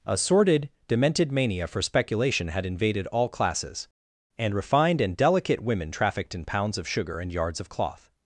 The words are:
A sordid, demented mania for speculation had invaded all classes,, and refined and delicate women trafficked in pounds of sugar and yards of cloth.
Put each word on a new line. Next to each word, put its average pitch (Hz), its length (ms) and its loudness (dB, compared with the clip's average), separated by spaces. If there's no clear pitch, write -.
A 95 120 -2
sordid, 175 520 4
demented 143 440 2
mania 110 360 0
for - 140 -4
speculation 117 680 0
had 92 160 -2
invaded 98 420 0
all 120 220 0
classes,, - 580 -4
and 101 160 0
refined 147 480 2
and 92 140 0
delicate 165 460 2
women 98 300 -2
trafficked 101 440 -2
in 82 100 -8
pounds 101 320 -2
of 87 100 -6
sugar 85 320 -4
and 90 120 -6
yards 85 280 -2
of 95 100 -10
cloth. - 420 -6